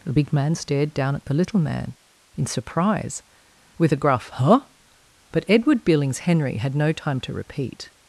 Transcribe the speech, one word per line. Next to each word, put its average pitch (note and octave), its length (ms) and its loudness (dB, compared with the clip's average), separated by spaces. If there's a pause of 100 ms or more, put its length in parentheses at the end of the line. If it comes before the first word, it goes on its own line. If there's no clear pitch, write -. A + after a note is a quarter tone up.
The C#3 100 -6
big C3+ 220 0
man D3 220 0
stared D3 400 -2
down C#3 240 -2
at - 80 -10
the - 80 -6
little F3+ 280 0
man, B2+ 340 -4 (420)
in D#3 80 -2
surprise, - 760 -4 (560)
with E3 140 4
a C#3+ 40 2
gruff C3+ 320 0
"Huh?" F#3 340 4 (680)
but E3 160 -2
Edward A#3 380 2
Billings C#3+ 420 2
Henry D#3 300 2
had C3+ 180 -4
no D3+ 160 2
time C#3+ 300 -4
to - 120 -10
repeat. - 580 -10 (180)